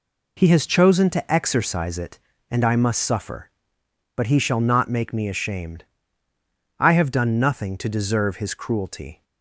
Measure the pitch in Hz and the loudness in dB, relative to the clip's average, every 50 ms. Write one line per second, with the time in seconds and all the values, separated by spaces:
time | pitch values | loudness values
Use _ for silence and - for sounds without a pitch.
0 | _ _ _ _ _ _ _ - 190 165 175 156 - - - - 180 190 190 180 | _ _ _ _ _ _ _ 2 4 6 6 4 2 0 2 4 6 6 6 4
1 | 190 180 - 165 - - 151 165 - - - 123 107 - - 87 85 85 85 87 | 2 0 0 -4 -4 -2 -2 -2 0 0 -2 -2 -2 -2 -4 -4 -4 -4 -6 -6
2 | 85 - - _ _ _ _ _ _ _ 117 120 120 117 117 120 120 120 113 - | -8 -10 -12 _ _ _ _ _ _ _ -2 0 2 2 2 2 2 0 0 -2
3 | - - 123 104 - - 60 60 - _ _ _ _ _ _ _ _ _ _ _ | -2 -2 -4 -4 -4 -10 -14 -14 -14 _ _ _ _ _ _ _ _ _ _ _
4 | _ _ _ - 117 110 139 139 - - 127 113 120 120 123 123 120 - 120 120 | _ _ _ -6 -2 2 2 2 2 0 0 0 2 2 2 2 0 0 -2 -4
5 | 117 - - 110 107 101 95 - - - 101 92 85 82 82 82 - _ _ _ | -4 -4 -4 -4 -4 -4 -4 -6 -6 -6 -6 -8 -8 -10 -12 -14 -18 _ _ _
6 | _ _ _ _ _ _ _ _ _ _ _ _ _ _ _ _ - 160 170 170 | _ _ _ _ _ _ _ _ _ _ _ _ _ _ _ _ 2 4 4 4
7 | 170 135 - 131 120 120 113 117 127 143 139 - 104 95 95 - - 113 107 110 | 2 2 0 0 0 2 2 2 2 0 0 -2 -6 -8 -8 -6 -6 -4 -4 -4
8 | 101 98 113 110 104 101 92 - 107 98 - - - - 117 107 95 90 - - | -2 0 0 0 0 0 -2 -4 -8 -8 -8 -10 -6 -4 -4 -4 -4 -6 -10 -14
9 | 71 67 76 _ _ _ _ _ | -14 -14 -16 _ _ _ _ _